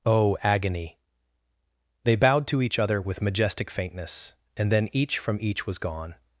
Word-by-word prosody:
Oh, 110 -3 +4
agony! 95 -5 0 1.1
They 115 -1 +5
bowed 135 +6 +5
to 140 -4 +1
each 120 -2 +1
other 105 -1 +1
with 95 -1 -6
majestic 105 0 +1
faintness, 90 -2 -4 0.2
and 105 0 0
then 110 -1 +3
each 140 +1 +1
from 110 -2 -3
each 105 -2 -3
was 95 -2 -1
gone. 80 -1 -7
105 Hz, 160 wpm, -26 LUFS, 95-110 Hz, 1.1 s, They